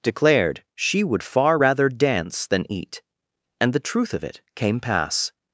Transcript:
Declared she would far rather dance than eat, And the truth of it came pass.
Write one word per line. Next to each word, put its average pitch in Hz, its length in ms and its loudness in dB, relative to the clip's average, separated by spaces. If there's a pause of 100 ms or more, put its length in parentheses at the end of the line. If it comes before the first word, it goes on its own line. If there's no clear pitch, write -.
Declared 117 600 2 (120)
she - 280 0
would 120 200 0
far 151 360 2
rather 139 320 2
dance 117 580 -2
than 92 220 0
eat, - 320 -8 (580)
And 123 140 2
the 139 80 -2
truth 233 340 -4
of 82 100 -6
it - 180 -12 (140)
came 113 260 -2
pass. 90 500 -2 (220)